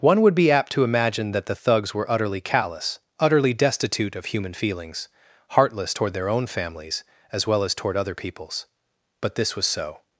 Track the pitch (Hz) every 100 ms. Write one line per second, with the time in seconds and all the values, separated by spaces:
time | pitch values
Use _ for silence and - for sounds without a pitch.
0 | 139 202 214 175 165 143 - - 120 120
1 | 117 110 107 101 - 101 - 110 98 104
2 | 107 113 104 98 - 131 95 80 - -
3 | _ - 156 151 135 117 139 - - -
4 | 104 95 - 110 95 87 107 87 82 80
5 | - _ _ _ _ - 135 104 90 -
6 | 104 92 95 117 123 - 85 80 78 -
7 | - _ _ 101 110 107 98 - 104 95
8 | 95 87 92 - 80 - - _ _ _
9 | _ _ 107 - 107 - - - 76 78
10 | _